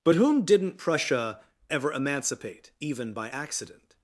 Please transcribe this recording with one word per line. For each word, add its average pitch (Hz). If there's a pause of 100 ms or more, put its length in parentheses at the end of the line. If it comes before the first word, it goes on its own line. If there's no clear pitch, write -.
But 170
whom 262
didn't 190
Prussia 123 (300)
ever 147
emancipate 135
even 123
by 110
accident? 131 (180)